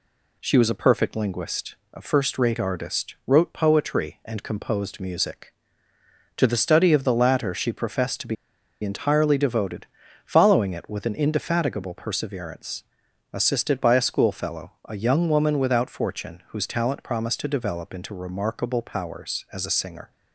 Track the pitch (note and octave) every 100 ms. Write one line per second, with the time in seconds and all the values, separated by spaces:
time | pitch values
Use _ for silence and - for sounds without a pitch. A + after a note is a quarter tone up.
0 | _ _ _ _ - C3+ A2+ A2 C3+ A#2
1 | A2 A2 G#2 F#2 E2+ - - - _ -
2 | - D3 C3+ - A#2+ A2+ F#2+ F2+ D#2 -
3 | - - - C#3 E3+ - D#3+ D#3 - G#2+
4 | D#2 - - A2 - G#2+ - G#2 G2+ -
5 | F#2+ F2+ F2 - - _ _ _ _ _
6 | _ _ _ - A#2+ A#2 - D#3 F3+ D3+
7 | C3 A#2+ B2 C3 G#2+ F2+ - A2+ A2+ -
8 | B2 - A#2 A2+ _ _ _ _ G#2 G2
9 | - D3+ D3+ C#3 C3+ A#2 F#2+ F2+ - _
10 | - - _ D#3+ G#3 D#3 G2 F2 - G#2
11 | A2+ G#2+ D3+ C3 - E3+ D3 G#2 F2+ F2
12 | - - G2+ F#2+ E2+ D#2+ - - _ _
13 | _ _ _ G#2 - C#3 - C3 A#2 B2+
14 | - - A2+ - E2 E2 E2 _ - G#2
15 | A2+ D3+ E3+ D3+ D3+ D3 C3 A#2+ B2+ -
16 | G#2+ - E2+ E2+ _ A2 - A#2+ A#2+ C#3
17 | - A2+ A#2 - D3 C#3 A2 F2 E2+ F2+
18 | - F#2+ F2+ F#2 G#2 - A#2+ A#2+ - G#2
19 | F2 E2 E2 - - G2+ F2 - F2+ E2
20 | D#2+ _ _